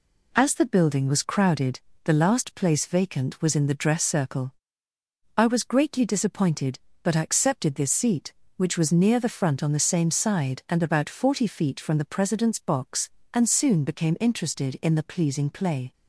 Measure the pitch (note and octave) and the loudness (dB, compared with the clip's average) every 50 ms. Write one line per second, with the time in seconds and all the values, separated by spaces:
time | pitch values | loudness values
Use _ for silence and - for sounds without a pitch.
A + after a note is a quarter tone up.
0 | _ _ _ _ _ _ _ A#3 C4 D4 - - D#4+ - - F#3+ E3 D3+ C#3+ C#3 | _ _ _ _ _ _ _ 2 2 2 2 0 0 2 4 2 2 4 2 0
1 | C3+ C3+ C#3+ - - - - G#3 G3 F#3 D#3 C#3 C#3 C3 B2 - _ - - _ | 0 0 0 -2 -2 -2 0 2 2 2 2 2 0 -4 -4 -6 _ -20 -20 _
2 | _ - D#3+ D3+ D#3+ F#3 A#3 B3+ - - _ - G3+ F3 D#3 C#3+ - - - F3+ | _ 0 2 4 4 4 2 0 -2 -8 _ -2 0 0 0 0 -2 -2 -2 -2
3 | F#3+ F#3 - C#3+ B2+ C3+ - _ - D#3 - D3+ C#3+ C#3 D3 C#3+ - D#3 D3+ E3+ | -2 -2 -4 -4 -4 -4 -4 _ -4 -2 0 0 0 0 -2 0 0 -2 0 0
4 | - - - D3+ C3+ - - C#3 B2+ C3+ _ _ _ _ _ _ _ _ _ _ | -2 -2 -2 -2 -2 -2 -6 -8 -8 -8 _ _ _ _ _ _ _ _ _ _
5 | _ _ _ _ _ _ _ - A3 A#3+ B3 A3+ - _ A#3 C4 D4+ D4 - B3+ | _ _ _ _ _ _ _ 2 2 2 2 0 -2 _ 2 2 2 2 0 -2
6 | B3 G3 G#3 F#3 - G3+ - - G3 F3 D3+ - C#3+ C3 B2+ - _ - - _ | 0 0 0 -2 -2 -2 0 0 0 0 2 0 -2 -4 -4 -6 _ -20 -20 _
7 | _ F3+ D#3+ D#3+ D#3 _ - - - C4+ C4+ _ - D#3 C#3 - C#3+ C3 - - | _ 0 0 0 0 _ -2 0 2 0 0 _ -2 -4 -2 -2 -2 -2 -2 0
8 | - A#3+ F#3+ C#3 _ - _ _ - - _ - F#3 F3 - F3 E3 D3 F3 E3+ | 0 0 0 -2 _ -10 _ _ -20 -20 _ -2 -2 -2 0 0 0 2 4 4
9 | F#3 G#3 A#3+ B3 A#3 A3+ - - G3+ E3 C#3 C3 D#3+ D3 D3 D3 - - - E3+ | 4 4 4 2 0 -2 -2 0 0 0 0 0 -2 -2 0 0 0 0 0 0
10 | E3 E3 - - - A3 G#3 F3 C#3 C3 C3 - _ - F3 E3+ F3 D#3+ E3 D3+ | 0 0 0 0 0 0 0 0 0 -2 -4 -8 _ -2 0 0 0 2 2 0
11 | D3 - - - - C4 C#4 - B3+ F#3 - - F3 C#3 B2+ - - - D#3 D3 | 0 -2 -6 -2 -2 0 0 0 -2 -4 -2 -2 -2 -2 -2 -4 -4 -2 -2 -2
12 | D3+ _ - - G3 G3 A3+ G3+ A#3 A3+ G#3+ - _ - D#3+ C3 C3 _ - - | -2 _ -2 -2 -2 -2 0 -2 -2 -2 -2 -4 _ -2 -2 -2 -4 _ -8 -8
13 | - - _ - - _ - A#3+ A#3+ - - - - C#4+ G#3 D#3+ C#3 C#3+ D3+ - | -8 -8 _ -20 -20 _ 0 0 2 2 2 0 2 2 2 2 2 -2 -4 -2
14 | E3 D#3+ E3+ - A3 A#3+ A3+ - F3+ D3 - - C#3 C3 B2 - - E3 D#3+ D#3 | 0 0 0 2 0 -2 0 -2 -6 -6 -4 -4 -4 -6 -4 -2 0 0 0 0
15 | D3+ - - - E3 C#3+ C3 D3 C#3+ C#3+ - - G3 F3+ D3+ C3 B2+ B2+ _ _ | -2 -4 -4 -2 -2 0 0 -2 -4 -4 -4 -4 -4 -2 -2 -4 -6 -10 _ _
16 | _ | _